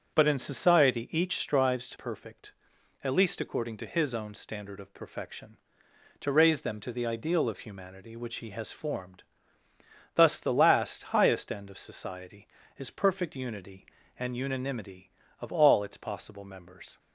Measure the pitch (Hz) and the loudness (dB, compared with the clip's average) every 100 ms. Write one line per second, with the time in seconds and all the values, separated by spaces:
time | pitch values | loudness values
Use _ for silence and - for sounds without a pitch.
0 | _ - 147 143 - 135 180 175 139 117 | _ 2 4 2 -2 2 4 6 6 2
1 | 117 156 180 - - 139 131 127 - - | -4 -2 0 -2 0 2 2 0 -4 -10
2 | 123 107 113 - - _ _ _ _ _ | -8 -8 -12 -16 -20 _ _ _ _ _
3 | 135 143 190 - 151 131 117 107 110 170 | 0 2 2 0 -2 -2 -4 -6 -4 0
4 | 147 117 107 101 - 104 101 98 98 - | 0 -2 -6 -10 -8 -8 -8 -10 -14 -12
5 | 107 - 95 - 113 110 _ _ _ _ | -10 -8 -8 -12 -16 -20 _ _ _ _
6 | _ _ - 143 165 151 120 107 127 117 | _ _ 2 6 6 4 -4 -6 -6 -4
7 | 117 113 135 175 127 101 110 98 92 95 | -2 -2 0 2 2 -2 -10 -12 -14 -14
8 | 104 117 117 - 113 101 110 - 151 117 | -14 -10 -8 -8 -8 -8 -8 -6 -4 -4
9 | 92 92 _ _ _ _ _ _ _ - | -6 -18 _ _ _ _ _ _ _ -20
10 | _ - 160 - 143 127 165 131 - - | _ 4 4 4 0 4 6 6 2 -6
11 | - 220 185 113 - 104 98 95 - - | -2 4 4 2 -2 -6 -8 -12 -10 -8
12 | 104 92 90 101 - _ - - 135 - | -8 -8 -12 -16 -20 _ -20 -10 -10 0
13 | 196 180 175 135 127 104 92 95 _ _ | 0 0 -6 -4 -6 -6 -10 -18 _ _
14 | _ _ 127 123 135 131 135 123 98 92 | _ _ -4 -2 -2 -2 -2 -4 -8 -14
15 | 90 _ _ _ 120 175 147 110 101 - | _ _ _ _ -6 6 6 6 2 -6
16 | - 101 - 101 98 95 87 90 - - | -6 -6 -8 -12 -12 -12 -14 -16 -16 -18
17 | _ | _